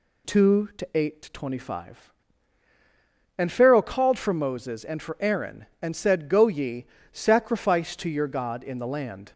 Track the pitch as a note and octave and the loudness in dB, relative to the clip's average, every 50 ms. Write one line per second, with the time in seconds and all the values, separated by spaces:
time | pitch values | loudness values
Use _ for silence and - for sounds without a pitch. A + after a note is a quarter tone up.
0 | _ _ _ _ _ - - G#3 G3 G3 G3+ G#3 G#3 G#3 _ - - - - D#3+ | _ _ _ _ _ 0 2 4 6 6 4 2 0 -4 _ -12 -12 -4 -2 -2
1 | D3+ D3+ D#3 _ - - - - D3+ C3+ C3 A#2+ - - G#2 F2 E2+ - - - | -2 -2 -6 _ -20 -20 -14 -10 -8 -8 -8 -8 -8 -8 -10 -10 -10 -14 -20 -20
2 | _ _ _ _ _ _ _ _ _ _ _ _ _ _ _ _ _ _ _ _ | _ _ _ _ _ _ _ _ _ _ _ _ _ _ _ _ _ _ _ _
3 | _ _ _ _ _ _ _ - F3 F3 - - B3 C4 B3+ A3 - - - C4 | _ _ _ _ _ _ _ -4 -4 -4 4 6 8 8 8 6 4 2 -2 0
4 | C4 C4 B3+ - - G#3+ F3+ D#3+ D3 C3+ B2+ A#2+ - B2+ A#2 A2 - - D#3+ D#3 | 2 2 0 0 -2 -2 -2 -2 -2 -4 -4 -6 -8 -8 -10 -10 -8 -8 -8 -8
5 | - - D#3+ _ F#3+ G#3 G#3+ E3 A2+ - G#2+ G#2+ G#2+ _ _ _ - E3 D#3+ - | -8 -10 -8 _ -2 -2 -2 -2 -4 -8 -12 -16 -20 _ _ _ -8 -8 -8 -2
6 | - G#3 F#3+ E3+ D3+ C#3 F3+ G#3 A3+ A#3 E3+ C#3+ C#3 B2 A#2 A#2+ A#2+ _ _ _ | 2 2 2 2 0 2 4 6 6 4 4 -2 -4 -4 -6 -8 -12 _ _ _
7 | _ _ _ - - - A3 A#3 A#3 - A#3+ G3+ - G3+ F3+ E3+ E3 - - - | _ _ _ -4 2 4 4 4 2 -2 -6 -2 0 0 0 0 0 -6 -10 -8
8 | - E3+ D3+ D3 D3+ C#3 C3 C3+ B2 A#2+ A#2 B2 B2+ - C3 B2 A#2+ B2 C#3 D3+ | -6 -4 -2 -2 -4 -2 -4 -6 -4 -4 -6 -8 -8 -10 -8 -8 -6 -6 -6 -6
9 | C#3 A#2+ G2 G2 G2+ - _ | -8 -8 -10 -12 -16 -20 _